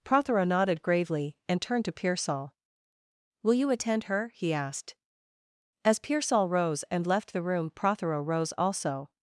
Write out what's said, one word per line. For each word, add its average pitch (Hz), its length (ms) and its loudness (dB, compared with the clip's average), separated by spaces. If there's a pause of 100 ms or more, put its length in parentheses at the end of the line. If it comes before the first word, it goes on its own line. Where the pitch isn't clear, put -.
Prothero 247 400 2
nodded 180 380 2
gravely, 165 560 0 (100)
and 180 140 0
turned 240 240 -2
to 190 60 -2
Pearsall. 151 640 -2 (880)
"Will 220 100 4
you 269 160 2
attend 226 360 0
her?" 208 280 -4
he 170 180 -2
asked. 143 440 -6 (880)
As 220 140 6
Pearsall 254 500 0
rose 170 400 0
and 175 160 0
left 185 280 -2
the 180 100 -2
room, 175 260 -2
Prothero 170 520 -2
rose 160 360 -2
also. 147 540 -4 (200)